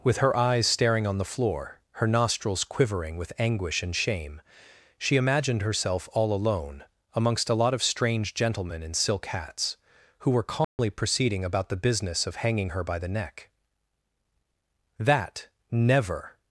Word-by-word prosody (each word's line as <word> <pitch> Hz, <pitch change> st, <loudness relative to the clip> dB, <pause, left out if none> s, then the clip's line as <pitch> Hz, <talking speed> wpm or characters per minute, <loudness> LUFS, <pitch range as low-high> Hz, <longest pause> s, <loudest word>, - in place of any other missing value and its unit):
With 125 Hz, -5 st, +3 dB
her 135 Hz, +4 st, +4 dB
eyes 120 Hz, -1 st, +3 dB
staring 115 Hz, -3 st, +4 dB
on 100 Hz, -1 st, -1 dB
the 95 Hz, -, -2 dB
floor, 80 Hz, -, -3 dB
her 115 Hz, -, 0 dB
nostrils 110 Hz, -4 st, +2 dB
quivering 90 Hz, -, -1 dB
with 85 Hz, -, -8 dB
anguish 110 Hz, -8 st, 0 dB
and 90 Hz, -1 st, -5 dB
shame, 80 Hz, -8 st, -2 dB, 0.6 s
she 140 Hz, -, +2 dB
imagined 135 Hz, -3 st, +2 dB
herself 95 Hz, -5 st, -1 dB
all 110 Hz, -1 st, +2 dB
alone 95 Hz, -9 st, -2 dB, 0.3 s
amongst 115 Hz, 0 st, +1 dB
a 115 Hz, -, +4 dB
lot 120 Hz, +3 st, +3 dB
of 125 Hz, -6 st, -1 dB
strange 115 Hz, -5 st, +1 dB
gentlemen 95 Hz, -8 st, -2 dB
in 80 Hz, +1 st, -9 dB
silk 100 Hz, +2 st, +1 dB
hats -, -, -3 dB, 0.4 s
who 135 Hz, -, +1 dB
were 120 Hz, -3 st, +3 dB
calmly 130 Hz, -7 st, -1 dB
proceeding 105 Hz, -1 st, 0 dB
about 95 Hz, 0 st, -2 dB
the -, -, -3 dB
business 95 Hz, -5 st, 0 dB
of 95 Hz, -2 st, -8 dB
hanging 110 Hz, -5 st, 0 dB
her 90 Hz, 0 st, -4 dB
by 85 Hz, 0 st, -4 dB
the 90 Hz, +1 st, -7 dB
neck. 100 Hz, 0 st, -7 dB, 1.5 s
That, -, -, +1 dB, 0.2 s
never! 120 Hz, -3 st, +2 dB
110 Hz, 155 wpm, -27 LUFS, 90-120 Hz, 1.5 s, her